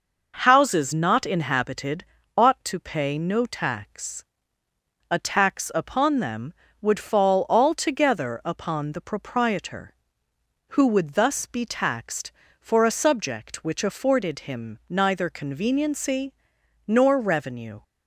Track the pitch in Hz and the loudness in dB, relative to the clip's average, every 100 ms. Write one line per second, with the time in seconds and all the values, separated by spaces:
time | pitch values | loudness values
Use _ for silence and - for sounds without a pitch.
0 | _ _ _ - 254 262 277 175 135 160 | _ _ _ 0 6 6 6 0 0 0
1 | 170 240 - 180 135 131 123 135 139 165 | 2 2 0 -4 0 -2 -2 -6 -6 -8
2 | - _ _ - 240 262 - 180 - 160 | -10 _ _ 4 4 4 -6 -10 -6 -4
3 | 143 147 170 214 247 - 151 107 104 - | -2 -2 -2 -2 -2 -4 -4 -4 -10 -14
4 | - - _ _ _ _ _ _ _ _ | -14 -14 _ _ _ _ _ _ _ _
5 | _ 175 - 196 196 - - 165 - 254 | _ -4 0 2 0 0 -6 -6 -4 0
6 | 294 277 143 110 123 - _ _ 208 208 | 0 0 -2 -6 -10 -14 _ _ 0 0
7 | - 214 196 190 - 208 285 330 330 269 | 2 4 4 4 4 4 4 2 -4 2
8 | 294 196 127 120 170 170 - 156 147 160 | 2 2 -4 -6 -6 -6 -4 -4 -4 -8
9 | - 202 - 247 240 185 - 101 90 _ | -8 -8 -4 0 0 0 -6 -14 -16 _
10 | _ _ _ _ _ _ _ - 262 208 | _ _ _ _ _ _ _ 2 4 4
11 | 151 170 240 - - 247 233 - 170 117 | 2 2 2 0 -8 -8 -8 -4 -4 -4
12 | - - - _ _ _ - 226 226 - | -8 -12 -12 _ _ _ 0 4 4 4
13 | 302 254 - 113 - - 160 156 202 - | 2 2 -4 -8 -10 -8 -6 -2 -4 -2
14 | 262 262 185 143 - 123 113 110 _ 180 | 0 2 0 -6 -10 -10 -10 -14 _ 0
15 | 196 185 175 - 143 139 220 269 302 285 | 0 0 -4 -4 -8 -4 -2 0 -2 -4
16 | - 262 269 _ _ _ _ _ - 226 | -4 -4 -6 _ _ _ _ _ 0 4
17 | 269 277 208 156 135 123 113 104 _ _ | 4 4 0 -2 -2 -10 -10 -14 _ _